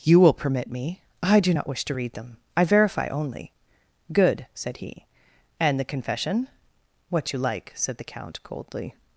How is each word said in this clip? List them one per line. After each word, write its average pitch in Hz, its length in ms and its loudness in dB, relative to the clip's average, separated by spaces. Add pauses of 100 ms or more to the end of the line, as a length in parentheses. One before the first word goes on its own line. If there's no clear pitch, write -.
"You 165 160 8
will 170 140 8
permit 135 380 -4
me? 131 280 -8 (220)
I 202 180 4
do 180 140 2
not 165 160 0
wish 131 180 -6
to 135 100 -4
read 123 200 -6
them. 117 240 -14 (180)
I 180 80 4
verify 202 440 2
only. 143 440 -6 (600)
Good," 151 420 2
said - 240 -8
he. - 280 -14 (540)
"And 139 200 2
the 131 40 -2
confession?" 151 640 -4 (640)
"What 170 220 -2
you 135 60 -4
like," 120 360 -4
said - 240 -6
the - 60 -12
Count, - 400 -12
coldly. - 500 -10 (220)